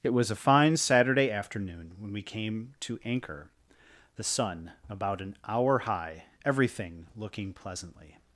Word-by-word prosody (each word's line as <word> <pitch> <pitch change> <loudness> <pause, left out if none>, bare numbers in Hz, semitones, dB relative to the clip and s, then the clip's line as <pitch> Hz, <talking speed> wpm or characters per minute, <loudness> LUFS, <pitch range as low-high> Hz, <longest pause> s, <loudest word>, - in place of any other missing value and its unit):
It - - +1
was 120 -3 +3
a - - -2
fine 145 +8 +6
Saturday 130 0 +5
afternoon 95 -5 -7
when 105 -1 -11
we 105 0 -7
came 110 +3 -6
to 115 -2 -6
anchor, 115 - -6 0.7
the - - -9
sun 85 -1 -2 0.2
about 100 -1 -4
an 95 +1 -11
hour 125 +5 +3
high, 80 -7 -5 0.2
everything 115 -11 -1
looking 105 -2 -9
pleasantly. 90 -3 -13
105 Hz, 145 wpm, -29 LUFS, 95-125 Hz, 0.7 s, fine